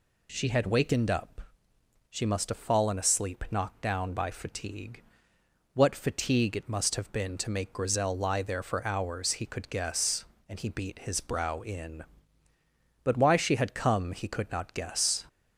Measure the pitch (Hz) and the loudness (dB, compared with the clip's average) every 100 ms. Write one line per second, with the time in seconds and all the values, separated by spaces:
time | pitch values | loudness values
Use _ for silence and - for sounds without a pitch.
0 | _ _ _ - 135 120 95 113 147 127 | _ _ _ -4 2 2 4 2 4 4
1 | 107 92 - - - _ _ _ _ _ | 4 0 -2 -14 -16 _ _ _ _ _
2 | _ - 110 101 - 113 - 110 107 95 | _ -2 0 0 -2 -6 2 4 4 2
3 | - - 98 92 - 107 95 - 110 95 | 2 2 0 -4 -2 -2 -2 -4 -2 0
4 | 92 90 90 - - - 98 101 104 117 | -2 -2 -4 -4 -10 -8 -8 -10 -12 -14
5 | - _ _ _ _ _ _ 123 139 - | -20 _ _ _ _ _ _ 4 4 4
6 | - - - 127 113 101 - 104 - - | -2 -2 2 4 4 0 -4 -2 0 -2
7 | 101 110 95 92 - 101 92 - 95 101 | -4 -4 -4 -4 -2 -2 -4 -4 0 2
8 | 98 92 95 98 98 92 - 92 110 98 | 0 0 0 0 0 -4 -2 -4 -2 -2
9 | 90 87 92 - 107 - - 101 85 - | -2 -2 -4 -2 -6 -8 -6 -4 -2 -2
10 | - - - _ - 104 110 - 95 - | -2 -2 -8 _ -14 -8 -6 -4 -8 -8
11 | - 90 - 85 82 80 113 92 80 80 | -6 -6 -4 -2 -2 -4 -6 -8 -8 -12
12 | - - _ _ _ _ _ _ _ _ | -14 -18 _ _ _ _ _ _ _ _
13 | - 123 139 170 - 123 127 - 131 104 | -2 6 6 6 4 2 2 2 2 2
14 | 90 95 101 - 104 87 87 - 82 - | 0 -6 -6 -4 -4 -4 -4 -8 -6 -2
15 | - - - _ _ | 0 0 -6 _ _